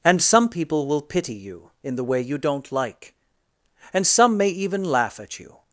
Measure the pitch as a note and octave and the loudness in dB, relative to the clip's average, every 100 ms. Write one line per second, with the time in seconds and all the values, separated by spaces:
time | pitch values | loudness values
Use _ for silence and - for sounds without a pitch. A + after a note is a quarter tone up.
0 | E3 F3+ - A3+ A#3 F3 D#3 D#3 C#3 D3 | 2 2 4 4 4 -2 -2 -2 0 -2
1 | D3 F3+ E3+ G#2+ G2 E2+ E2+ _ C#3 B2 | -2 -4 -4 -12 -12 -16 -20 _ -8 -4
2 | B2+ B2+ B2 C#3+ D3+ C#3 C3 C3 B2 - | 0 -2 -2 -2 -2 -4 -4 -4 -4 -8
3 | - _ _ _ _ _ _ _ - F#3 | -20 _ _ _ _ _ _ _ -4 -2
4 | F#3+ - A#3+ G#3+ G3+ F3+ G3 G3 F#3 B2+ | 2 4 4 4 0 0 -4 -2 0 0
5 | A2 - G#2 - - - _ | 0 -6 -16 -16 -18 -20 _